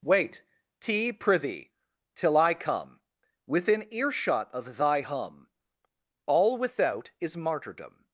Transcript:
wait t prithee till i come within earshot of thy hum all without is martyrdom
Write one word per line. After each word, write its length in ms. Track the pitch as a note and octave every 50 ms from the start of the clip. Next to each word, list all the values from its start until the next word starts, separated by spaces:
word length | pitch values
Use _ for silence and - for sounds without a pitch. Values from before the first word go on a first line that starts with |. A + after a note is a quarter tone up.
| -
wait 380 | C#3 F#3 G3 D#3 - - - _ _ _ _ _ _ _ _
t 340 | - - G#3+ G#3 A3+ A#3+ G#3+
prithee 600 | _ - G#3 F#3+ E3 C#3 C3 F#2+ D2 - _ _ _ _ _ _ _ _ _ _
till 200 | - - D#3+ D3+
i 200 | D3+ D#3+ E3+ E3+
come 460 | - - D#3 B2+ F#2 C#2+ C2+ B1+ _ _ _ _ _ _ _ _ _ _
within 420 | - C#3 E3+ F3 A3 G#3 G#3+ G#3+ G#3+
earshot 600 | A3+ A3+ C4+ C#4+ C4 - - F#3+ C#3 A2+ G2+ _
of 260 | - B2+ A#2+ B2 A#2+
thy 240 | A#2 D3 D3 D3 C#3+
hum 500 | B2+ C3+ D3 C3+ G#2+ E2 D2 C#2+ B1 _ _ _ _ _ _ _ _ _ _ _ _ _ _ _ _
all 300 | - C#3 E3 G3 A3+ B3+
without 540 | A#3 B3+ A#3+ - - F#3 C3 G2+ G#2+ - - _ _
is 160 | F3 D#3+ E3
martyrdom 720 | E3+ D#3+ D#3+ D#3+ C#3 - G#2+ E2+ - D#2 A#1 G1+ G1+ _ _